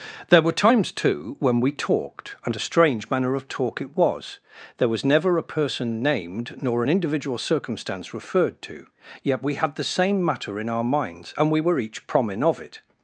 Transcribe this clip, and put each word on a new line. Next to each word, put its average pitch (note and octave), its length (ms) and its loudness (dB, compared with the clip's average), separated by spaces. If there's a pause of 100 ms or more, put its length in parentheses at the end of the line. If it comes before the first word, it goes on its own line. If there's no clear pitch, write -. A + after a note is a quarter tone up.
(280)
There E3+ 120 10
were E3 260 2
times, A3 280 6
too, G2+ 460 -2
when A#2+ 200 2
we C#3 140 2
talked, - 720 -4
and A#2 100 -2
a G#2+ 100 -6
strange C#3+ 460 2
manner C3 240 0
of C3+ 140 -6
talk - 320 -4
it C3+ 160 -8
was; A#2 420 0 (380)
there B2+ 100 2
was A2+ 160 0
never D#3+ 340 4
a D#3+ 60 -2
person B2 580 -2
named, A#2 600 -4
nor A#2+ 240 0
an B2 60 0
individual D3+ 500 0
circumstance - 720 -4
referred C3 500 -2
to; - 260 -16 (340)
yet C3 180 0
we C#3 140 -2
had D3+ 220 -2
the - 140 -4
same F#3+ 320 2
matter A2+ 380 -4
in A2+ 80 -4
our A#2 160 0
minds, A#2+ 520 -2
and D#3 120 2
we D#3 120 2
were E3 180 0
each - 300 -8
promin A2 340 0
of D#3+ 160 2
it. - 220 -16 (240)